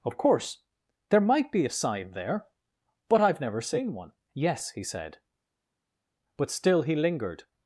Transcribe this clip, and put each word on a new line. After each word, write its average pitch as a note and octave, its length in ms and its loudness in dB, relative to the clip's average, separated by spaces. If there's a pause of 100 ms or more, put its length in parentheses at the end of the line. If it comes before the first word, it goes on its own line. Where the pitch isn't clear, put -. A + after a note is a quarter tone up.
Of - 140 -4
course, - 420 2 (500)
there G#3 120 6
might B3+ 300 2
be F3 140 2
a A#2+ 40 -2
sign G2 420 -4
there, F#2+ 360 -4 (600)
but A3 140 6
I've G3 180 2
never A2+ 220 -4
seen A#3+ 320 -4
one."" F2 180 -12 (220)
Yes," D3+ 380 -4
he G2 120 -10
said, E2 340 -10 (1200)
but C#3 140 -4
still F3+ 320 2
he D#3 120 0
lingered. D3+ 500 -2 (200)